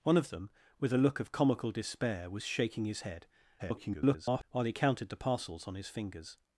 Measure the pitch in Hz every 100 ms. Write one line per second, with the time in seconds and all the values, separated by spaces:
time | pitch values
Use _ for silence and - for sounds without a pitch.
0 | 156 170 147 87 98 _ _ _ 135 127
1 | 139 - 120 - 139 120 117 107 - -
2 | 120 95 87 101 - - 117 - 107 107
3 | 104 85 - _ _ _ 90 92 - -
4 | 135 139 - 160 - 123 117 - 143 123
5 | - - 135 123 - 80 - 95 95 -
6 | 101 85 80 - _